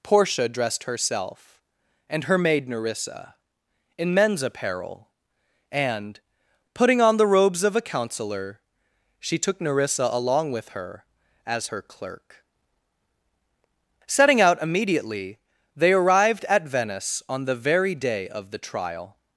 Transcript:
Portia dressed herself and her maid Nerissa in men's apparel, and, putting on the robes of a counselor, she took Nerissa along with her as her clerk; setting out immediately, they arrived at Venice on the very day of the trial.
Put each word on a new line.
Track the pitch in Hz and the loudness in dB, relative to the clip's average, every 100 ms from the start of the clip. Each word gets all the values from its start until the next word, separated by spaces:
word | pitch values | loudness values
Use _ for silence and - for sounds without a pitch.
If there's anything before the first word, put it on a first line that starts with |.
Portia | - 208 190 - 120 | 4 4 4 0 -4
dressed | 117 117 - | -2 -4 -4
herself | - 120 - 110 92 - _ _ _ _ _ _ _ | -8 -6 -4 -4 -6 -12 _ _ _ _ _ _ _
and | 156 | -8
her | 156 185 | 0 0
maid | 170 151 127 | 2 0 -2
Nerissa | 117 113 107 - - - _ _ _ _ _ _ - | -6 -4 -6 -10 -12 -18 _ _ _ _ _ _ -6
in | 175 | 0
men's | 180 214 185 | 2 2 2
apparel, | 127 - 104 90 87 92 _ _ _ _ _ _ _ | -4 -4 -6 -6 -8 -14 _ _ _ _ _ _ _
and, | 143 135 107 104 110 _ _ _ _ _ | -4 -2 -4 -8 -16 _ _ _ _ _
putting | - 247 247 | 0 2 6
on | 226 220 | 4 6
the | 214 | 4
robes | 190 196 175 | 6 4 2
of | 208 208 | 0 -2
a | |
counselor, | - 143 117 - 107 101 95 104 _ _ _ _ _ _ | -4 -6 -6 -6 -6 -6 -8 -14 _ _ _ _ _ _
she | - 165 | -6 -2
took | - 185 | -2 -2
Nerissa | 160 139 139 - 123 | -2 0 0 0 0
along | 123 123 139 160 | 0 0 0 0
with | 117 - | -6 -8
her | 101 90 104 _ _ _ _ - | -12 -12 -14 _ _ _ _ -6
as | 117 - | -6 -4
her | 104 | -10
clerk; | - - 92 90 _ - _ _ _ _ _ _ _ _ _ _ _ _ _ _ _ _ - | -10 -14 -14 -14 _ -20 _ _ _ _ _ _ _ _ _ _ _ _ _ _ _ _ -4
setting | - 285 254 | 4 6 8
out | 185 175 | 6 4
immediately, | 160 175 220 156 110 107 95 - _ _ _ 139 | 0 -2 0 -2 -2 -8 -8 -12 _ _ _ 2
they | 175 | 4
arrived | 190 180 185 214 214 - | 4 4 4 4 0 0
at | 202 156 | 0 2
Venice | 131 110 98 - - - | -2 -2 -6 -6 -8 -6
on | 131 131 | -6 -4
the | 123 | -2
very | 123 175 190 156 | 0 0 0 -2
day | 123 107 92 | -4 -4 -6
of | 107 98 | -10 -10
the | 107 | -14
trial. | - 107 87 85 92 _ _ | -10 -8 -6 -8 -12 _ _